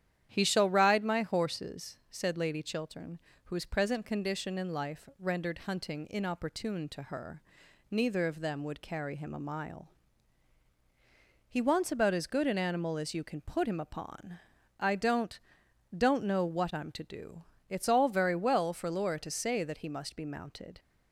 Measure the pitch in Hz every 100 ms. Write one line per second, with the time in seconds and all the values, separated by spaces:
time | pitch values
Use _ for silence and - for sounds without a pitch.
0 | _ _ _ - 196 220 196 196 196 214
1 | 214 226 208 180 165 - - - - -
2 | _ - 185 170 165 151 - 160 156 170
3 | 160 170 _ - - 175 - - 202 240
4 | 202 208 196 196 190 185 185 156 143 156
5 | - - 185 175 170 165 - 185 - 151
6 | 156 208 190 170 160 - 220 190 147 -
7 | 139 139 - 156 _ - - _ _ 208
8 | 240 190 165 156 156 143 147 147 - 160
9 | 143 143 151 160 143 151 156 170 160 _
10 | _ _ _ _ _ _ _ _ _ _
11 | _ _ _ _ _ 247 240 339 359 254
12 | 208 185 160 269 294 196 180 175 165 156
13 | 156 165 151 151 - - 330 170 156 -
14 | - - - 175 - _ _ _ 196 202
15 | 226 240 226 - _ _ _ _ _ 175
16 | 247 277 202 190 175 165 175 156 151 -
17 | 156 - - 170 - _ _ 190 - 240
18 | 269 190 185 175 220 254 170 175 175 175
19 | 202 156 156 - 226 240 156 151 147 147
20 | 151 - 151 143 143 - - 185 _ _
21 | _